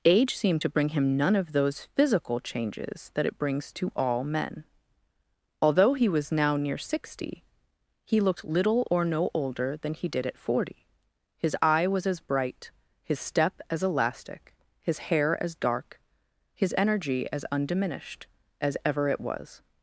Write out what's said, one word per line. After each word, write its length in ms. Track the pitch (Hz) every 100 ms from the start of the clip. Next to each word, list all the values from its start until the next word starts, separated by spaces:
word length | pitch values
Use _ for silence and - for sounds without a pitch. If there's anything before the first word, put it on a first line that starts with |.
Age 320 | 170 190 262
seemed 280 | - 196 160
to 80 | 151
bring 200 | 151 151
him 280 | 156 135 135
none 180 | 151
of 160 | 208 165
those 380 | 143 143 - - -
physical 420 | 285 208 - 120
changes 720 | - 117 113 - - - -
that 120 | - -
it 120 | -
brings 340 | 143 139 -
to 180 | - 185 -
all 260 | 131 120
men. 400 | 143 156 - - - _ _ _ _ _ _ _ _ _
Although 340 | 151 151 208
he 140 | 277 226
was 240 | 160 147
now 240 | 156 147
near 220 | 147 143 147
sixty, 680 | - - - - - - _ _ _ _ _ _
he 160 | _ 220
looked 240 | 196 180
little 420 | - 160 202 233 -
or 140 | 175
no 260 | 170 160 180
older 420 | 165 135 127 127
than 200 | 151 151
he 120 | 160 170
did 200 | 131 120
at 100 | -
forty. 480 | - 180 190 - _ _ _ _ _
His 220 | _ 156 -
eye 240 | 156 156 185
was 180 | 190
as 160 | 190 180
bright, 480 | - 135 131 - - _ _ _
his 180 | - 147
step 400 | - - 143 _ -
as 120 | 160
elastic, 720 | 190 147 117 - - - - _ _ _
his 200 | - 156
hair 440 | - 160 147 165
as 120 | 175
dark, 440 | 165 127 120 - - _ _ _ _ _ _
his 180 | 185 -
energy 520 | 208 214 151 127 -
as 140 | 147 -
undiminished 760 | 143 143 180 196 127 - - - _ _ _
as 160 | 143 139
ever 240 | - 143 143
it 120 | -
was. 420 | 120 - 73 - _ _